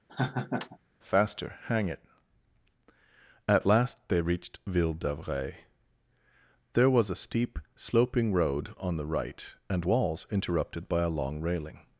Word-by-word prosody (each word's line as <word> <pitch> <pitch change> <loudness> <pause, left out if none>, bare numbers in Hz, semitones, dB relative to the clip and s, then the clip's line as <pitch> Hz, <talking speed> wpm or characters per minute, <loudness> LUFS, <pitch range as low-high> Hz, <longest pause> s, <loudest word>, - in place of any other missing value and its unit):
Faster, 105 +2 +1
hang 110 -6 0
it." - - -8 1.5
At - - +5
last 120 +4 +3
they 90 -3 +3
reached 85 +1 -3
Ville 85 -4 +2
d'Avray. 70 -3 -4 1.2
There 125 +3 +7
was 115 -5 +5
a 90 - 0
steep, 115 -10 -2 0.2
sloping 120 -2 +2
road 75 -5 +1
on 90 -3 -3
the 75 -1 -4
right 80 - -3 0.3
and 90 -2 -1
walls 90 -5 +2
interrupted 85 -3 -1
by 85 -1 +2
a 85 - +1
long 75 -1 -3
railing. 85 -2 -4
90 Hz, 125 wpm, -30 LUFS, 80-110 Hz, 1.5 s, There